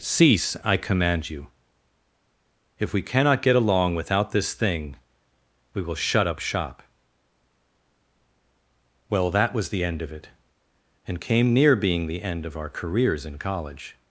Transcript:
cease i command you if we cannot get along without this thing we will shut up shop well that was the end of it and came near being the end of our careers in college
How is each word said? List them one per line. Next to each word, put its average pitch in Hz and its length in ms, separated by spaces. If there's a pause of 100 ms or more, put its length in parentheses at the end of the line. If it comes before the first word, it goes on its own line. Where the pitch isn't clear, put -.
cease - 600
i 98 140
command 87 520
you 71 200 (1300)
if 104 120
we 98 120
cannot 135 400
get 127 120
along 95 380
without 98 380
this - 240
thing 80 400 (800)
we 98 80
will 82 100
shut 98 340
up 82 120
shop 78 420 (2250)
well 92 180
that 101 240
was 107 160
the 92 140
end 82 180
of 76 100
it - 180 (800)
and 90 140
came 117 320
near 139 220
being 90 320
the 82 160
end 85 240
of 78 100
our 78 120
careers 87 580
in 73 100
college 78 580 (160)